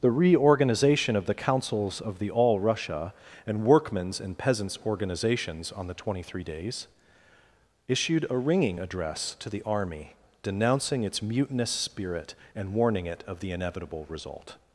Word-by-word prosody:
The 125 - +6
reorganization 145 -4 +6
of 100 -3 -1
the 105 - +1
Councils 110 -6 -1
of 105 -5 -8
the 105 -1 -3
All 115 -1 +5
Russia, 110 +3 -1 0.3
and 110 0 -3
Workmen's 110 - +4
and 95 -1 -9
Peasants' 105 -8 0
Organizations 100 -4 -2
on 95 -2 -9
the 90 - -8
twenty 90 0 -6
three 90 +1 -9
days, 85 +9 -7 1.0
issued 160 +6 +2
a 125 - 0
ringing 125 - +2
address 90 -3 -5
to - - -9
the 100 - -6
army 95 -8 -4 0.3
denouncing 120 +6 +1
its 100 - -2
mutinous 120 +1 -1
spirit 90 -6 -4 0.2
and 100 -2 -7
warning 110 -6 +2
it 85 0 -8
of 95 -3 -10
the 95 -1 -6
inevitable 85 -3 -7
result. 80 -2 -12
105 Hz, 150 wpm, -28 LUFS, 90-125 Hz, 1.0 s, The